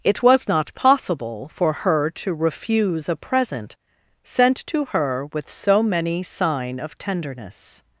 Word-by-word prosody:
It 205 - +1
was 255 +1 +7
not 155 -1 0
possible 140 - +2
for 160 -1 0
her 155 -3 +1
to 185 +2 -4
refuse 165 +2 -1
a 170 - 0
present 150 - -2 0.5
sent 250 +1 +4
to 300 -3 -1
her 135 - -1
with 150 -1 -7
so 200 +1 +3
many 170 -4 0
sign 130 -8 -1
of 150 +2 -9
tenderness. 140 - -5
165 Hz, 145 wpm, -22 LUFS, 145-210 Hz, 0.5 s, was